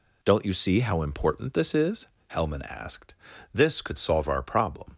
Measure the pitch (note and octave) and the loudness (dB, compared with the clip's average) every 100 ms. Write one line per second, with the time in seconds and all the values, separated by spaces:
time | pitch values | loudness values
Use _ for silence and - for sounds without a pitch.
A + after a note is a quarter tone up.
0 | _ _ - G#2 G#2 F2+ - F#2+ A#2+ E2+ | _ _ 2 2 2 0 2 2 2 -2
1 | D2+ C#2+ D#2+ - B2 D#3+ D#3+ D#3 D#3+ A3+ | -2 0 -2 -2 -4 -2 0 0 0 -4
2 | - _ _ - D#2 C#2+ - G#1+ G#1+ - | -12 _ _ -4 -4 -4 -8 -12 -12 -14
3 | - - - - - G2 D#3 D#3 - - | -18 -20 -20 -20 -10 2 4 4 0 -2
4 | - D#2+ D2 C#2 - - G2+ - - | 2 2 0 -4 0 0 0 -4 -18